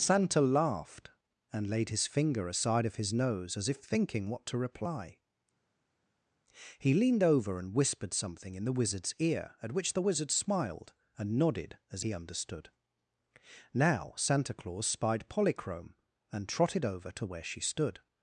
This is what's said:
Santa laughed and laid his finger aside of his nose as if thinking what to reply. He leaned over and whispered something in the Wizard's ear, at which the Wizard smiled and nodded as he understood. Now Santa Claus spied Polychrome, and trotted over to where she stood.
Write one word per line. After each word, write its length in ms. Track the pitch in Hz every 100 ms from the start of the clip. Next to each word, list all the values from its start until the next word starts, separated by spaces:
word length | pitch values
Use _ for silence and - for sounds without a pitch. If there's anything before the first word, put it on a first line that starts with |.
Santa 400 | - 196 185 156
laughed 720 | 135 135 160 92 78 - - _ _ _ _
and 160 | 110 104
laid 200 | 110 113
his 180 | 113 -
finger 400 | - 156 120 87
aside 400 | 90 120 113 113
of 80 |
his 180 | - 101
nose 420 | 113 131 101 90
as 140 | 104 101
if 80 | 139
thinking 540 | - 220 202 110 98
what 160 | 123 -
to 100 | 123
reply. 640 | 123 - 175 147 82 - _ _ _ _ _ _ _ _ _ _ _ _ _ - - -
He 160 | 139
leaned 300 | 151 254 233
over 340 | 175 143 101 92
and 160 | 92
whispered 400 | 110 139 - 95
something 400 | - 98 85 98
in 100 | 92
the 140 | 113 127
Wizard's 340 | 107 98 - -
ear, 380 | 165 120 - -
at 120 | 110
which 220 | 160 170
the 100 | 185
Wizard 280 | 190 151 151
smiled 600 | - - 196 113 80 - _ _ -
and 220 | 104 117
nodded 400 | 160 98 76 - _
as 140 | 95
he 120 | 110
understood. 580 | 92 85 85 - 82 - _ _ _ _ _ _ - - - -
Now 420 | 120 156 127 - -
Santa 360 | - 139 131
Claus 320 | - 90 90
spied 440 | 113 - 113 113 -
Polychrome, 680 | - 196 - 101 85 78 _ _ _ _
and 160 | 107 98
trotted 360 | - 170 190
over 280 | 127 92 90
to 140 | - 101
where 180 | 87
she 160 | - -
stood. 400 | - - 143 - _ _